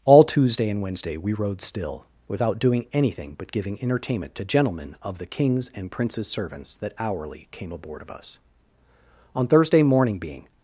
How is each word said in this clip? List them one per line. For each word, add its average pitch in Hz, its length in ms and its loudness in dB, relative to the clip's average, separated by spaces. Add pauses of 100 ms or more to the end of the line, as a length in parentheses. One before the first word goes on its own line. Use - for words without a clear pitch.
All 143 200 10
Tuesday 123 440 2
and 104 140 -4
Wednesday 90 340 -6
we 90 160 -4
rode 101 300 -4
still, 76 460 -4 (200)
without 110 300 -2
doing 120 340 0
anything 92 460 -2
but - 140 -12
giving 101 280 -4
entertainment 123 540 -4
to - 120 -8
gentlemen 87 560 -2
of 95 160 -8
the 90 80 -10
King's 127 480 -2
and 95 180 -10
Prince's 117 400 -4
servants - 440 -6
that 104 220 -8
hourly 78 540 -8
came 90 180 -12
aboard 78 300 -12
of - 100 -18
us. - 300 -16 (960)
On 127 100 2
Thursday 156 360 6
morning, 131 360 4
being 71 320 -12 (140)